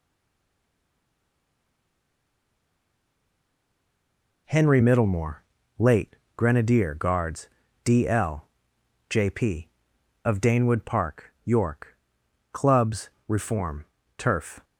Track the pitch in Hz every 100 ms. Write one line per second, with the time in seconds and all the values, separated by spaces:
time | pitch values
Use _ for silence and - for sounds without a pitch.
0 | _ _ _ _ _ _ _ _ _ _
1 | _ _ _ _ _ _ _ _ _ _
2 | _ _ _ _ _ _ _ _ _ _
3 | _ _ _ _ _ _ _ _ _ _
4 | _ _ _ _ _ 156 156 131 117 123
5 | 104 87 78 76 _ _ _ - 117 110
6 | - _ _ - 117 123 110 120 85 76
7 | 87 90 82 80 - _ _ _ - 120
8 | 107 117 85 73 _ _ _ _ _ _
9 | _ 113 101 - 117 80 - _ _ _
10 | _ _ 117 101 117 120 120 120 - 113
11 | 82 - - _ - 117 87 73 - _
12 | _ _ _ _ _ - 139 127 113 107
13 | - _ - 107 - 110 87 73 - _
14 | _ - 127 90 - - _